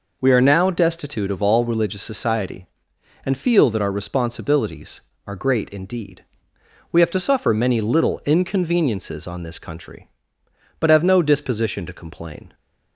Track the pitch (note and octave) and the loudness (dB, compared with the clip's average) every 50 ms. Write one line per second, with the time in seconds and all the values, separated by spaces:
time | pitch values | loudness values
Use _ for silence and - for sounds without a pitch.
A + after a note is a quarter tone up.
0 | _ _ _ _ - C3 B2+ B2 B2+ C#3 C#3+ E3 F3+ F#3+ F3 F#3 E3+ E3 D#3+ - | _ _ _ _ 4 4 6 6 6 4 4 4 2 0 2 2 0 0 0 -4
1 | - - - A2 G2+ F#2+ G2 F2 G2+ G2+ A2 A#2+ A#2+ A#2 A#2 A2 A2 G2 G2+ G#2 | -10 -8 -4 -4 -2 -2 -2 0 2 2 2 2 2 0 0 -2 -2 -2 -4 -8
2 | - - G#2+ - - A#2 A2+ A2+ G2 - - - F#2 _ _ _ _ _ _ _ | -10 -8 -8 -4 -2 -2 -2 -2 -4 -6 -8 -14 -14 _ _ _ _ _ _ _
3 | _ _ _ _ - C3+ C3+ - - B3 A#3 G#3+ D#3 A#2+ G2+ G#2+ G#2 G2+ F#2+ G2+ | _ _ _ _ -4 -4 -4 0 0 2 4 6 4 4 2 0 0 0 -2 -2
4 | - - - C3+ B2 A#2 - - G#2+ C#3 D3 C#3+ A#2 F#2 D#2 D2+ - - - - | -4 -2 -2 -2 -2 -2 -4 -6 -2 0 0 0 0 -4 -6 -10 -14 -16 -18 -20
5 | _ _ _ _ _ - G2+ F#2 - C3 C3 A2+ - - - G2 F#2+ G2 A#2+ A#2+ | _ _ _ _ _ -12 -10 -4 -2 0 0 0 -2 -4 -8 -10 -8 -8 -8 -8
6 | G#2 - - - _ _ _ _ _ _ _ _ _ _ _ _ _ _ - E3+ | -8 -10 -14 -20 _ _ _ _ _ _ _ _ _ _ _ _ _ _ 2 2
7 | E3+ E3 - F#3 - - C#4 B3 - B2 G#2+ G#2+ A#2+ B2+ B2 A2+ G#2+ G#2+ B2+ E3 | 4 4 2 -2 0 0 0 2 2 0 2 2 2 2 2 0 0 2 2 2
8 | C#3 G#2 E2 - - C#3+ D3+ F3 F3+ - - F#3+ F3+ D#3 F3 F3 E3 C3+ G#2+ G2 | 2 0 -2 -2 0 2 2 2 2 0 0 -2 0 0 0 2 2 0 0 -2
9 | - - D#2+ D#2+ - F2+ F2 F2 E2+ E2 D#2+ - - - E2 D#2+ - - - - | -4 -8 -10 -8 -8 -8 -8 -8 -8 -8 -10 -10 -10 -10 -10 -10 -12 -16 -18 -18
10 | - _ _ _ _ _ _ _ _ _ _ _ _ _ _ _ - D#3 D#3 D#3 | -20 _ _ _ _ _ _ _ _ _ _ _ _ _ _ _ 2 4 4 4
11 | D#3 F3+ F#3+ F#3 D#3+ C#3 D3 - - - A#2 G#2 A2+ G#2 - G2+ F2+ E2 F#2 - | 4 4 4 4 4 4 2 2 2 -4 -2 -2 -2 -2 -2 -6 -8 -8 -10 -12
12 | E2 E2 E2 - E2+ D#2+ D2+ - - - _ _ _ _ _ _ _ _ _ | -12 -12 -10 -10 -10 -10 -10 -12 -16 -20 _ _ _ _ _ _ _ _ _